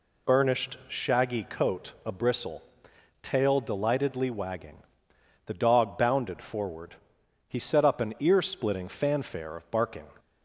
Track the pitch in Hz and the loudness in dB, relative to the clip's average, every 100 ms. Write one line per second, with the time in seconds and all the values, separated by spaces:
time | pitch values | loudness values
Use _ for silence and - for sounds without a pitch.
0 | _ _ - 131 135 127 - - - - | _ _ 2 4 4 0 -4 -12 -12 -8
1 | - 123 127 120 101 - 135 92 - - | 0 2 2 -2 -6 -2 0 0 -8 -10
2 | 110 92 120 120 90 76 - _ - _ | -10 0 0 0 -6 -10 -16 _ -20 _
3 | _ _ - 135 135 139 120 98 110 127 | _ _ -2 2 4 2 0 -2 0 2
4 | 139 127 131 110 92 92 78 78 _ _ | 0 0 -4 -2 -6 -6 -10 -20 _ _
5 | _ _ _ _ - 90 117 120 110 - | _ _ _ _ -12 0 4 6 4 2
6 | 120 135 117 82 - 107 98 80 85 - | 2 2 -2 -8 -8 -4 -4 -6 -14 -18
7 | _ _ _ _ _ 123 - 151 143 - | _ _ _ _ _ -8 2 4 4 2
8 | 107 110 151 190 - - 107 95 90 - | -4 0 2 4 2 -4 -2 -2 -6 -2
9 | 143 147 127 87 78 82 _ 107 117 80 | -2 -2 -4 -8 -8 -12 _ 0 0 -4
10 | 76 - _ _ | -16 -20 _ _